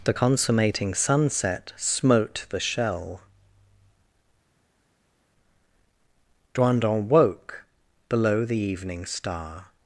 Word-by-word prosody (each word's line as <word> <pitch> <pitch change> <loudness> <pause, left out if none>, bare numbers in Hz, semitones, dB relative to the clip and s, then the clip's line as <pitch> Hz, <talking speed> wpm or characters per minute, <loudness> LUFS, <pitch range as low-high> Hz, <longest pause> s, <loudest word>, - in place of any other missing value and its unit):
The - - +1
consummating 115 -6 +1
sunset 140 -9 0
smote 120 -5 +1
the - - -5
shell.. 95 -5 -3 3.3
Duandon 115 -4 +1
woke - - +3 0.5
below 115 -1 +2
the 115 -1 -3
evening 95 -3 -6
star. 80 -2 -8
110 Hz, 75 wpm, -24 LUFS, 95-120 Hz, 3.3 s, woke